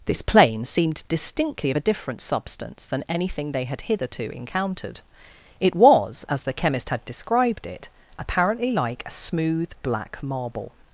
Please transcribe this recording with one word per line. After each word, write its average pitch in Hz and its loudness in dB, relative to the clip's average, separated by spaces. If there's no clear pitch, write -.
This - 2
plane 117 4
seemed 160 0
distinctly 165 0
of 135 0
a 151 0
different 147 -2
substance - -4
than 135 -4
anything 170 -4
they 131 -4
had 131 -6
hitherto 131 -4
encountered. 185 -6
It - 2
was, 160 6
as 143 0
the 135 -2
Chemist 139 0
had - -2
described 233 0
it, - -12
apparently 226 0
like 123 -2
a - -10
smooth 160 0
black 113 -4
marble. 123 -6